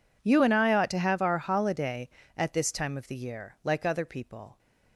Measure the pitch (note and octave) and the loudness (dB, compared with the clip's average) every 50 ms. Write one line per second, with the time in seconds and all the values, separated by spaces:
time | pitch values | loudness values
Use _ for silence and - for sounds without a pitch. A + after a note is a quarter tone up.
0 | _ _ _ _ _ G3+ C4 D4+ C#4 A#3+ G#3+ A3 A3 A3+ A3 G#3 F#3 - - F3+ | _ _ _ _ _ 4 6 6 6 6 4 4 4 4 4 4 2 2 0 -2
1 | F3 F#3+ F#3+ F#3 F#3+ F3 F3 E3 - - F#3+ G3+ G#3+ G#3 F#3 D#3 D3 C3 B2 B2 | 0 0 2 2 2 0 0 -2 -2 -2 0 0 0 0 -2 -2 -4 -4 -4 -6
2 | B2 - _ - - _ _ - D#3+ D#3+ - E3 D3+ - - - D#3 C#3 C#3 C#3 | -10 -12 _ -20 -20 _ _ -4 -4 -2 0 -2 -2 -2 -4 -4 -6 -4 -6 -8
3 | A#2+ - C3+ B2+ B2 B2 A#2 A2 G#2 G2+ - _ _ D3+ D#3 D3+ - E3+ D#3+ E3+ | -8 -10 -10 -8 -8 -10 -10 -10 -14 -16 -18 _ _ -2 -2 0 0 -2 -2 -2
4 | E3 - - C3 A#2+ _ - A2+ G#2+ G2 - _ _ _ _ _ _ _ _ | -6 -6 -8 -10 -10 _ -14 -16 -16 -18 -20 _ _ _ _ _ _ _ _